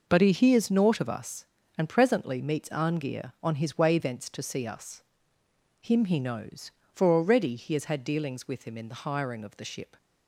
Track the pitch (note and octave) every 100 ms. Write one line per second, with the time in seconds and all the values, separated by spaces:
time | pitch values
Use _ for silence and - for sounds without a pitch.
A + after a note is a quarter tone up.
0 | _ E3+ G3+ F3+ B3+ A#3+ - G3 G#3 A3+
1 | - - - - _ _ _ - D#3 -
2 | B3 G#3 - C3 C3+ D3+ - D3 D#3+ E3+
3 | C#3 A2+ C3 _ D#3+ C#3+ D#3 - D#3+ E3
4 | C#3 A#2+ - - - C#3 A2+ - - -
5 | _ _ _ _ _ _ _ _ - A#3
6 | G3+ D#3+ B2+ A2+ G#2 - - _ _ -
7 | F#3+ E3 E3+ B3 D#3+ A#2+ - D3+ - D3
8 | B2+ D3+ D3+ B2+ - C3 - A2+ A2+ B2
9 | D#3 C#3+ C3+ A2+ G#2 - G#2+ - F#2+ _
10 | _ _